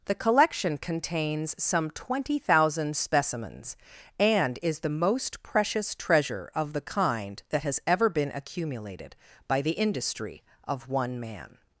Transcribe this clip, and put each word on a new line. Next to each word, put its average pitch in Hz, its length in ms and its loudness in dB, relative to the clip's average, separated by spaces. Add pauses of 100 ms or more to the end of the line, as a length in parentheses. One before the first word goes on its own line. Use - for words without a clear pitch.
The 202 100 0
collection 226 600 4
contains 156 840 -2
some 160 300 0
twenty 277 480 -4
thousand 156 580 4
specimens, 113 800 -2 (420)
and 190 440 4
is 160 160 0
the 156 100 -2
most 170 540 0
precious 214 500 -2
treasure 143 640 0
of 147 180 -2
the 147 80 -2
kind 113 680 -2
that 147 140 -2
has 143 220 -2
ever 180 240 4
been 147 220 0
accumulated 107 840 -8 (320)
by 135 140 2
the 143 100 0
industry 135 720 -2 (200)
of 127 260 -6
one 127 300 -2
man. 110 400 -12 (220)